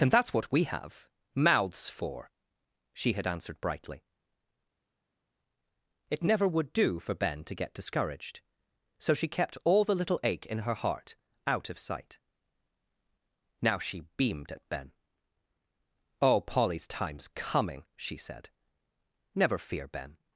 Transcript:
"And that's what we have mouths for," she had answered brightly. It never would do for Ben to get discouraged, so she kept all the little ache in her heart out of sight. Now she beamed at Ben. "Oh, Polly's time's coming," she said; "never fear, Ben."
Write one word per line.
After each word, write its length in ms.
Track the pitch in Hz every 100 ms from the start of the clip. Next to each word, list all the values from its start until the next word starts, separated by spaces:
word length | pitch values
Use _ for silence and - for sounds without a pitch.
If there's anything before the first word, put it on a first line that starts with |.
"And 80 | 131
that's 240 | 233 254
what 180 | 113 -
we 120 | 147
have 440 | 165 - - - - _ _
mouths 520 | - 160 139 95 - -
for," 440 | - 80 64 - _ _ _ _ _ _
she 220 | - 120
had 140 | 101 92
answered 340 | 87 - 80
brightly. 420 | 90 76 - 69 _ _ _ _ _ _ _ _ _ _ _ _ _ _ _ _ _ _ _ _ _
It 140 | 151
never 260 | 170 214 196
would 240 | 160 147
do 260 | - 170 85
for 160 | -
Ben 300 | 95 95 73
to 100 | 80
get 200 | 95 90
discouraged, 680 | - - 151 90 71 - - _ _ _ _ _ _
so 140 | -
she 160 | 151 156
kept 300 | - 175 -
all 200 | 165 202
the 100 | 208
little 240 | 185 175 180
ache 220 | 117 87 -
in 140 | 110
her 140 | 110
heart 400 | 113 104 76 - - _ _ -
out 220 | 127 -
of 100 | 107
sight. 400 | - 85 - - _ _ _ _ _ _ _ _ _ _ _ _ _ _
Now 180 | 117 98
she 300 | - 92 78 -
beamed 340 | 127 78 69
at 160 | - _
Ben. 220 | 73 67 _ _ _ _ _ _ _ _ _ _ _ _ _
"Oh, 180 | 135 110
Polly's 460 | - 135 110 85 -
time's 420 | - 87 73 -
coming," 560 | - - 151 98 67 -
she 220 | - - 78
said; 320 | - 57 - _ _ _ _ _ _ _ _
"never 240 | 190 165 95
fear, 280 | - 82 69
Ben." 300 | 69 67 76 _